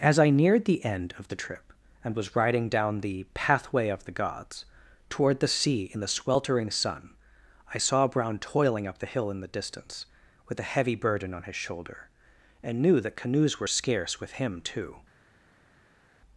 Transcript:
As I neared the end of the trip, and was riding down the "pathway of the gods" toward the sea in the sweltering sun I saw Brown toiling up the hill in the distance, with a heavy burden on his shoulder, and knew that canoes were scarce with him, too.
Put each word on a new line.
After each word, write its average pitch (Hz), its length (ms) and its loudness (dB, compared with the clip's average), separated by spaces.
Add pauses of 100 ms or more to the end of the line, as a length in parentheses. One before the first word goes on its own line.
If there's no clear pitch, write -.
As 147 160 6
I 151 140 8
neared 185 340 6
the - 180 2
end 92 360 -4
of 104 80 -12
the - 80 -8
trip, - 380 -12 (300)
and 113 120 -4
was 104 200 -6
riding 117 340 2
down 107 320 0
the 95 340 -6
"pathway 127 540 2
of 98 160 -4
the - 60 -12
gods" - 540 -8 (460)
toward 139 300 2
the 147 60 2
sea 113 460 0
in 110 60 -6
the 101 80 -4
sweltering 127 640 0
sun - 420 -4 (580)
I - 60 -6
saw 135 320 4
Brown 113 300 -2
toiling 113 500 0
up 92 120 -10
the - 120 -8
hill 110 180 -2
in 98 120 -6
the 92 140 -12
distance, - 500 -10 (420)
with 117 100 -6
a - 140 -8
heavy 123 240 2
burden 98 380 -2
on 87 80 -10
his 95 140 -12
shoulder, - 520 -10 (540)
and 117 200 -2
knew 156 200 6
that 107 160 -6
canoes 143 420 2
were 101 80 -2
scarce - 540 -2
with - 140 -12
him, 98 280 -4
too. - 380 -8 (1400)